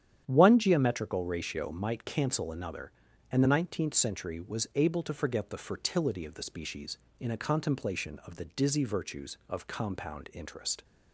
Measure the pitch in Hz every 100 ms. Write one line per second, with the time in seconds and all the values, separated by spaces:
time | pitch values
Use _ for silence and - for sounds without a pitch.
0 | _ _ - 131 190 240 196 160 127 -
1 | 101 95 90 87 - 80 73 82 104 117
2 | - - 135 - 82 80 87 73 67 _
3 | _ _ _ 127 131 147 180 - 156 -
4 | 117 95 87 82 104 110 - 143 160 170
5 | 160 147 139 117 - - - 98 - 180
6 | 151 92 76 76 - 82 78 71 73 -
7 | _ _ 123 113 - 156 156 135 107 90
8 | - 76 - 82 80 - 139 147 123 101
9 | - 71 67 - - 95 - - 107 92
10 | 80 73 69 87 78 - - - - _
11 | _